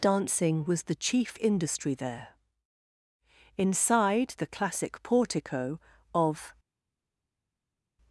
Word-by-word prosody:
Dancing 180 Hz, -5 st, +2 dB
was 175 Hz, -1 st, 0 dB
the 170 Hz, -, -4 dB
chief 250 Hz, -2 st, 0 dB
industry 175 Hz, -9 st, 0 dB
there. 130 Hz, -3 st, -8 dB, 1.3 s
Inside 200 Hz, +4 st, +3 dB
the -, -, -5 dB
classic -, -, -4 dB
portico 155 Hz, -, 0 dB, 0.4 s
of 160 Hz, -3 st, 0 dB
175 Hz, 80 wpm, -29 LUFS, 155-210 Hz, 1.3 s, Inside